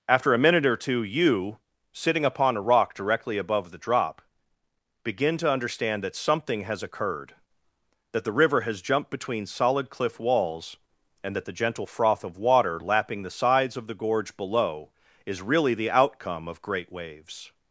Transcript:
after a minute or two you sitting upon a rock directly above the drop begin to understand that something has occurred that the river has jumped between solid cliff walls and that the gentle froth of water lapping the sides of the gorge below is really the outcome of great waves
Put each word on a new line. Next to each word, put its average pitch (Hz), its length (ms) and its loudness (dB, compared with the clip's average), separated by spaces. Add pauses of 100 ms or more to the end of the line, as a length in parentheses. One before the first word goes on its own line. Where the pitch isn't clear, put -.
after 127 260 4
a 117 60 4
minute 160 260 6
or 123 100 4
two 123 280 -2
you 107 560 0 (340)
sitting 160 320 0
upon 131 320 2
a 104 40 -2
rock 110 340 4
directly 107 420 -2
above 98 340 -2
the 90 80 -16
drop 110 440 0 (800)
begin 131 340 -2
to 165 120 0
understand 113 520 -2
that 95 140 -6
something 143 460 -2
has 104 200 -6
occurred 87 520 -6 (800)
that 113 100 -2
the 110 80 -4
river 139 300 4
has 107 200 -6
jumped 139 300 -2
between 117 340 -6
solid 131 440 0
cliff - 280 -4
walls 101 600 0 (440)
and 98 140 -6
that 95 80 -2
the - 100 -10
gentle 113 320 -2
froth 110 380 2
of 87 140 -12
water 104 420 2
lapping 101 440 -2
the 90 140 -10
sides 131 380 2
of 113 140 -10
the 113 60 -8
gorge 110 420 -2
below 95 560 -2 (320)
is 95 180 -6
really 135 320 2
the 110 160 -2
outcome 90 560 0
of 85 140 -10
great 92 320 -6
waves 80 640 -14 (180)